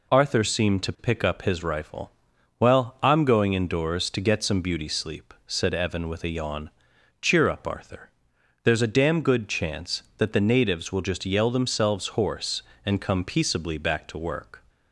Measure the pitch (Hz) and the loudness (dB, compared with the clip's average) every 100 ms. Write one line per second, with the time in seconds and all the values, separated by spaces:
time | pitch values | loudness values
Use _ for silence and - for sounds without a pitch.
0 | _ 131 143 120 104 - 107 95 - - | _ 4 4 2 0 2 2 2 -2 -4
1 | - 110 95 - - 85 82 78 78 - | -4 0 0 0 -4 -2 -2 -4 -6 -12
2 | - _ _ _ _ _ 120 131 117 - | -14 _ _ _ _ _ 4 4 2 -2
3 | 131 156 139 110 101 95 87 85 80 87 | 2 4 4 4 4 2 0 -2 -2 -2
4 | - - 98 107 - 98 90 82 76 - | -4 -2 0 0 0 0 0 -4 -4 -8
5 | 80 76 _ - _ - 95 85 87 85 | -8 -12 _ -20 _ -2 -2 0 -2 -4
6 | 82 85 85 82 76 73 78 _ _ _ | -6 -6 -6 -4 -6 -6 -10 _ _ _
7 | _ _ - 175 113 73 - - - - | _ _ 0 2 2 0 -6 -8 -12 -20
8 | - _ _ _ _ _ - 117 117 117 | -20 _ _ _ _ _ 2 2 2 4
9 | 143 165 135 123 104 - 82 76 87 - | 4 2 2 0 0 -4 -4 -6 -8 -10
10 | _ - 110 107 101 127 110 85 - 95 | _ -4 0 2 4 4 2 -2 -4 -4
11 | 90 90 95 98 117 127 123 - 107 101 | -4 -4 -2 0 0 0 -2 0 0 0
12 | - - 92 71 - - - - - 98 | -4 -2 -2 -2 -8 -10 -12 -10 -2 -2
13 | - 95 90 160 156 90 82 78 80 78 | 0 -2 -2 -2 -2 -4 -4 -4 -2 -4
14 | - 78 82 67 - - _ _ _ | -6 -8 -6 -8 -12 -20 _ _ _